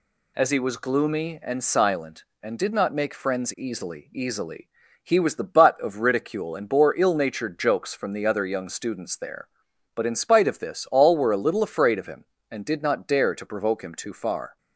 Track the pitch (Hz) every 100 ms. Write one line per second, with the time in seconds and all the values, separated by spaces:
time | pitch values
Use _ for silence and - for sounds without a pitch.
0 | _ _ _ - 131 139 127 117 131 139
1 | 151 156 160 160 - 127 - 131 104 92
2 | 80 - _ _ 110 113 202 220 175 143
3 | 143 - 135 127 120 - 127 117 92 80
4 | - - 127 104 82 - - _ _ _
5 | - 180 160 - 101 156 160 - 120 98
6 | 120 120 - 104 82 85 101 135 147 -
7 | 185 156 139 - 110 85 120 98 - -
8 | 101 104 107 104 95 95 92 - 120 98
9 | 85 - 71 - - _ _ _ _ -
10 | 117 113 - 226 160 - 82 - - 131
11 | 151 165 123 101 123 110 147 - 131 104
12 | 87 65 _ _ _ 107 101 156 147 127
13 | - 139 113 85 - 104 107 110 87 85
14 | 104 - 113 90 60 _ _